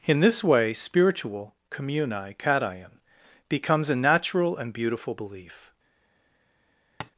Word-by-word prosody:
In 155 -2 +2
this 230 +6 +5
way 115 - +4
spiritual 115 - 0 0.2
communi 135 -9 -5
cation 110 - -2 0.5
becomes 155 +1 0
a - - +1
natural 170 +6 +2
and 115 0 -9
beautiful 115 0 -4
belief. 95 -5 -16
135 Hz, 100 wpm, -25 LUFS, 105-155 Hz, 0.5 s, this